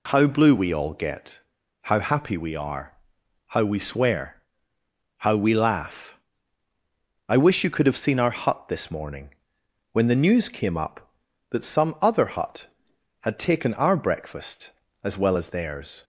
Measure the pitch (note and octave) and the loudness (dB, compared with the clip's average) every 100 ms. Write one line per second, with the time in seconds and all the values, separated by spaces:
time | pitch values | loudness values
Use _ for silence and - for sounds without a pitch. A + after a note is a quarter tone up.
0 | - C#3 D3 C#3+ D3+ A2+ F#2 D#2 D2 D#2+ | 2 4 4 6 6 6 2 -2 -4 -4
1 | D#2+ C#2+ - - _ _ _ _ - G#2+ | -6 -6 -14 -20 _ _ _ _ -2 0
2 | G2 D3 - F2+ D#2+ D2+ D2 C#2 C2+ _ | 0 -4 -2 -6 -6 -6 -6 -8 -12 _
3 | _ _ _ _ _ A#2 G#2+ G2+ - A2 | _ _ _ _ _ 0 0 0 0 2
4 | B2+ F2 C2+ - _ _ _ _ _ _ | 0 0 -6 -16 _ _ _ _ _ _
5 | _ _ G#2+ G#2+ G#2+ A2 A2+ F#2+ C#2+ - | _ _ 2 4 4 4 2 0 -6 -14
6 | - - _ _ _ _ _ _ _ _ | -16 -20 _ _ _ _ _ _ _ _
7 | _ _ - A#2+ E3 F#3 F3+ - C3+ - | _ _ 0 4 6 4 0 2 2 2
8 | - B2+ A#2+ - - - - E2+ - D#2+ | 0 2 0 0 -2 -2 -6 -4 -4 -6
9 | D2+ C#2+ C#2+ _ _ _ _ _ _ A2+ | -8 -12 -16 _ _ _ _ _ _ 0
10 | A#2 B2 E3 A#3+ - - G#2 E2 D#2 - | 2 4 4 4 0 -4 -4 -2 -6 -10
11 | _ _ _ _ _ A#2+ - - D#3 - | _ _ _ _ _ -4 0 0 0 0
12 | G#3+ A3 A2+ - - - - _ _ _ | 0 2 -2 -2 -8 -10 -18 _ _ _
13 | _ _ A2+ G#2 - E3 B2 G#2+ D3+ F#3 | _ _ -6 -4 -2 0 -2 0 0 0
14 | G2 E2 - - - - - _ _ _ | -2 -4 -8 -12 -12 -12 -14 _ _ _
15 | G2+ F#2+ F#2+ F2+ E2+ F2 E2 C#2+ - - | -8 0 0 0 -4 -6 -8 -8 -10 -12